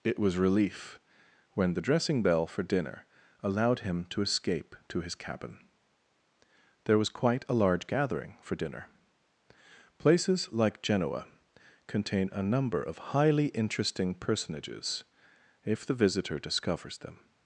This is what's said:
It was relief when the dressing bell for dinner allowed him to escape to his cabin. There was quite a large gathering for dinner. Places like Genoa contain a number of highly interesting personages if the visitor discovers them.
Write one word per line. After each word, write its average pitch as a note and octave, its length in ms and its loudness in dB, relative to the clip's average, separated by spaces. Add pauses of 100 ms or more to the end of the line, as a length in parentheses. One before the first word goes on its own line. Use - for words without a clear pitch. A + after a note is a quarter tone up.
It A2 140 0
was G2 200 2
relief F#2+ 600 2 (520)
when F2+ 220 2
the F2 80 0
dressing C#3 420 0
bell E2 240 4
for - 160 -4
dinner F2 420 -2 (360)
allowed A2 380 2
him F2 260 -4
to - 160 -4
escape - 540 -4 (120)
to F2+ 140 -4
his E2+ 140 -8
cabin. - 520 -12 (1160)
There G#2+ 120 6
was G#2+ 120 2
quite B2 380 0
a C3 60 -2
large F#2+ 320 4
gathering A2+ 560 -4
for - 140 -4
dinner. D2+ 340 -8 (1080)
Places F3 540 2
like A2 300 2
Genoa E2+ 460 0 (580)
contain G2+ 460 -2
a G2 100 -6
number G#2+ 400 0
of D#2+ 160 -8 (160)
highly D3 340 4
interesting G#2 680 -2
personages - 880 -4 (600)
if - 220 -2
the - 80 -2
visitor F#2+ 460 2
discovers - 600 -4
them. - 320 -18 (140)